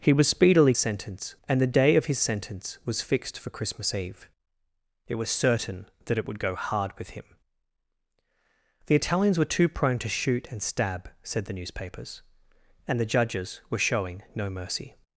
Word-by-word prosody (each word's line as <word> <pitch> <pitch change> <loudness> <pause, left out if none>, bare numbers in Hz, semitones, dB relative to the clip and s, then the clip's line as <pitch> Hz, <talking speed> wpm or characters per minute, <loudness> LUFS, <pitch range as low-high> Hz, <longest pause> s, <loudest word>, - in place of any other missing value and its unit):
He 145 - +6
was 150 0 +5
speedily 165 -6 +7
sentence, 100 -4 -3
and 135 -2 +2
the 130 -1 +1
day 140 +2 +7
of 160 - +4
his 140 -5 -1
sentence 100 -3 -3
was - - -1
fixed - - -3
for - - -10
Christmas - - -3
Eve. 95 -2 -8 0.8
It - - -4
was 115 -1 -3
certain 110 -6 0 0.2
that 115 - 0
it 110 - -3
would 105 - -8
go 95 -4 -2
hard 100 +1 -3
with - - -11
him. - - -14 1.6
The 150 - +5
Italians 185 +5 +3
were 155 - +1
too 175 -1 +4
prone 135 -5 0
to 115 - -5
shoot 125 +4 -1
and 110 -5 -7
stab, 90 -1 -3
said 110 -3 -4
the - - -8
newspapers, 90 0 -10 0.6
and - - -1
the 115 - +1
judges 110 -5 -1
were - - -3
showing 90 +2 0
no 105 -3 -4
mercy. 90 -2 -6
115 Hz, 175 wpm, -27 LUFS, 95-135 Hz, 1.6 s, speedily